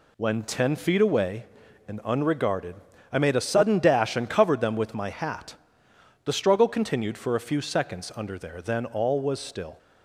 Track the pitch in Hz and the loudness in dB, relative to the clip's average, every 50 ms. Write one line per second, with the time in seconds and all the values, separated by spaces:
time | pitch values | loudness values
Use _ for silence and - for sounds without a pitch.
0 | _ _ _ - 110 110 107 113 110 - - - 127 131 151 151 - 170 180 196 | _ _ _ -2 -2 0 0 0 -4 -6 -2 0 2 2 0 0 0 0 4 4
1 | 214 214 160 113 95 90 101 117 - - - - - - - - _ - 107 107 | 4 4 4 2 2 0 -4 -8 -12 -16 -20 -20 -20 -20 -20 -20 _ -12 -12 -8
2 | - 107 120 139 147 156 160 135 127 104 98 95 82 87 87 - - - - - | -2 -2 0 2 2 0 0 2 0 0 0 -2 -4 -8 -12 -14 -20 -20 -20 -20
3 | - _ - 135 147 143 131 123 - - - 302 311 226 214 185 147 165 139 120 | -14 _ -2 2 2 2 2 0 -2 2 4 4 4 4 4 6 6 6 6 6
4 | 110 - - 123 120 110 - - 214 175 147 123 120 110 110 110 110 - - 110 | 2 0 0 -4 -4 0 2 2 4 4 4 0 0 -2 0 -2 -2 -4 -4 -8
5 | 101 98 - - 160 156 123 - - - - _ _ _ _ _ _ _ _ _ | -8 -8 -6 -6 -6 -8 -8 -10 -12 -18 -20 _ _ _ _ _ _ _ _ _
6 | - _ _ _ _ - 135 - - 196 196 196 233 226 - - 110 - - 123 | -20 _ _ _ _ -6 -6 0 4 4 6 6 4 2 4 -2 0 0 0 0
7 | 110 104 107 - - 127 120 117 - - 147 147 139 - - 165 139 - - 90 | 0 -2 -4 -4 -2 0 0 0 0 -2 -2 -2 -2 -2 -2 -2 -2 -2 -8 -10
8 | 87 - - 117 107 95 98 90 - 82 80 87 85 117 117 117 120 120 - 107 | -10 -12 -8 -8 -8 -8 -8 -10 -10 -12 -12 -8 -4 -2 -2 -2 -4 -4 -4 -2
9 | 113 123 139 139 135 143 139 - - - - 101 87 78 78 - _ _ _ _ | 0 0 0 0 -2 -4 -4 -4 -8 -10 -10 -10 -10 -10 -12 -20 _ _ _ _